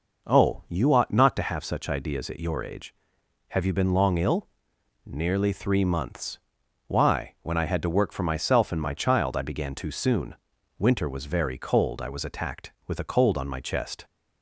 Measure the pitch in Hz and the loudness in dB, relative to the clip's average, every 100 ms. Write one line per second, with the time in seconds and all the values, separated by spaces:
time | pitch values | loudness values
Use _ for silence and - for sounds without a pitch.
0 | _ _ - 131 78 - - 85 135 127 | _ _ 4 6 6 2 -6 0 4 4
1 | - 107 131 - 87 82 - 80 - 71 | 4 4 4 2 -4 -4 -4 -6 -2 -4
2 | 69 69 65 - 82 73 52 50 - _ | -2 -4 -6 -6 -4 -4 -6 -10 -14 _
3 | _ _ _ _ _ 95 92 92 95 92 | _ _ _ _ _ -2 0 2 4 4
4 | 98 85 92 185 - _ _ _ _ _ | 4 4 2 0 -4 _ _ _ _ _
5 | - 73 85 98 101 98 98 98 92 85 | -10 -4 0 2 0 -2 0 2 2 0
6 | 62 - - - _ _ _ _ _ 98 | -2 -8 -12 -14 _ _ _ _ _ 2
7 | 139 69 55 _ 82 82 78 90 85 90 | 2 0 -4 _ -4 -2 0 0 0 0
8 | 101 - 87 80 - 123 107 85 76 71 | 0 -2 -2 -2 2 2 2 -2 -4 -2
9 | - 127 67 69 67 73 71 67 80 - | 0 2 0 -2 -4 -6 -6 -6 -8 -2
10 | 131 110 60 - _ _ _ _ 107 123 | 0 0 -2 -12 _ _ _ _ 2 2
11 | 73 67 71 87 71 64 - 120 73 60 | -2 -4 -2 -2 -2 -4 0 2 2 -2
12 | 62 71 73 - 80 - - _ - 85 | -8 -8 -8 -6 -8 -8 -16 _ -8 -6
13 | 80 - 123 73 67 65 - 69 57 - | -2 2 2 2 -4 -6 -4 -6 -6 -12
14 | - _ _ _ | -16 _ _ _